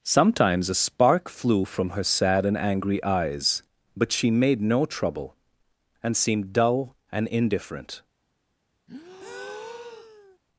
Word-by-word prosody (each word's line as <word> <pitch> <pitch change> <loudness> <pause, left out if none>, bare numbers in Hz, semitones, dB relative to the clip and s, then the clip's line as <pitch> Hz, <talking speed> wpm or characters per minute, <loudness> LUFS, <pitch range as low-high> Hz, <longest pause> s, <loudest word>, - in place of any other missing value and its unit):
Sometimes 90 - +3
a 95 - -2
spark 125 - +3
flew 105 -6 -1
from 95 -3 -4
her 100 +1 -5
sad 95 +1 +2
and 100 +1 +1
angry 100 -1 -2
eyes, 80 -8 0 0.3
but - - -2
she 120 - +2
made 125 0 +2
no 120 +8 +1
trouble, - - -6 0.7
and 115 0 -2
seemed 105 -4 0
dull 125 +3 +1 0.2
and 110 +2 -3
indifferent. 115 -2 -4
105 Hz, 115 wpm, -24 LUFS, 95-120 Hz, 0.7 s, Sometimes